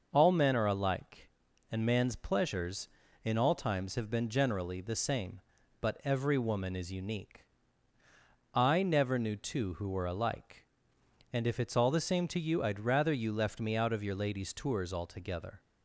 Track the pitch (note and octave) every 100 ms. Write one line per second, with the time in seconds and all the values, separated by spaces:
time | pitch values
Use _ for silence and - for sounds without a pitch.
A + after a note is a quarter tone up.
0 | _ C#3+ E3+ F3+ C#3 B2 G#2 G2 G2 F2+
1 | - - - _ _ _ _ A2+ A2+ B2
2 | B2 G#2+ - G3 F3 F#2+ F2 F#2+ - -
3 | _ _ A2+ A2 C3 E3+ A#2 F#2+ F#2+ -
4 | G#2+ A#2 A#2 B2 C3+ G2+ F2+ F2+ G2+ A2+
5 | - C3+ F#2 G2 _ _ _ _ A2 -
6 | C#3+ C3+ C#3+ C#3 A2+ G#2 F#2 F#2 F2 F#2+
7 | F#2+ G#2+ - - _ _ _ _ _ _
8 | - - _ _ _ B2+ B2+ E3+ G3 D3+
9 | B2+ B2+ A2+ G#2 - D3 G2 E2+ G2+ F#2+
10 | F2+ F#2 A2+ - - - _ _ _ _
11 | _ _ _ A#2+ A#2 A#2 A#2+ B2 B2 D#3+
12 | - F3+ F3 F3+ D#3+ E3+ A2+ G2+ A2 C3+
13 | D3+ C#3+ A2 G#2+ G#2+ - A2 A2 A2+ A2
14 | G2+ G2 G#2 G2 F#2 - C#3+ G#2+ F2 F2+
15 | E2+ - F2+ F2 F#2 F#2 _ _